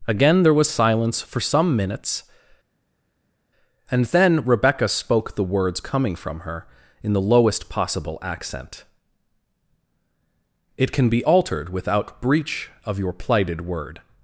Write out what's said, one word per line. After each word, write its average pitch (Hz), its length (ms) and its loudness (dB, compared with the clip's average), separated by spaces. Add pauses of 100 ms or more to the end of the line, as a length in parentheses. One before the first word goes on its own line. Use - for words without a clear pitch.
Again 143 360 4
there 156 100 6
was 147 160 4
silence 113 540 0
for - 180 -6
some 160 360 0
minutes, 98 480 -4 (1700)
and 123 160 2
then 170 380 4
Rebecca 123 440 2
spoke - 460 -2
the 104 80 -2
words 92 380 -2
coming 127 340 -2
from 78 260 -10
her 85 260 -10 (360)
in 107 100 -2
the 101 80 2
lowest 113 480 2
possible 82 520 -6
accent. - 640 -12 (1900)
"It 131 160 0
can 127 160 2
be 117 160 0
altered 143 460 2
without 92 520 -4
breach 147 480 -2 (160)
of 101 140 -4
your 92 140 -4
plighted 90 480 -2
word. 82 400 -8 (220)